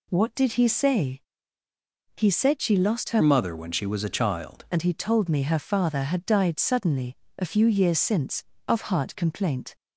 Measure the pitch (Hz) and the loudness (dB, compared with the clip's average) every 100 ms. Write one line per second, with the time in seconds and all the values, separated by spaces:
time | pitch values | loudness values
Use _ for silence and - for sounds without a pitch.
0 | _ 175 226 - 262 - 240 - 277 254 | _ 0 0 2 0 4 2 2 2 2
1 | 135 135 _ _ _ _ _ _ _ _ | -2 -6 _ _ _ _ _ _ _ _
2 | _ - 208 - 269 294 - 196 190 233 | _ 0 2 4 0 0 2 2 2 0
3 | - 226 151 139 92 80 85 - 98 104 | -2 2 4 4 2 -6 -6 -6 -4 -2
4 | 101 - 110 85 - - - 170 180 165 | -4 -2 -2 -2 -8 -16 -6 -2 -2 -4
5 | - 226 170 147 139 160 - 196 175 143 | -2 0 0 -2 0 -2 -2 -2 0 -2
6 | 139 175 - 208 180 156 - 247 170 135 | -4 -4 0 0 2 -2 -2 0 0 -2
7 | 127 - - - 185 208 226 202 180 165 | -4 -10 -20 -8 -2 2 2 4 2 0
8 | - 196 131 - - - - 220 - 175 | 0 -2 -2 -8 -12 -16 -4 -4 0 -2
9 | 131 - 170 - 180 127 - - _ | -2 -2 -4 0 -2 -2 -8 -18 _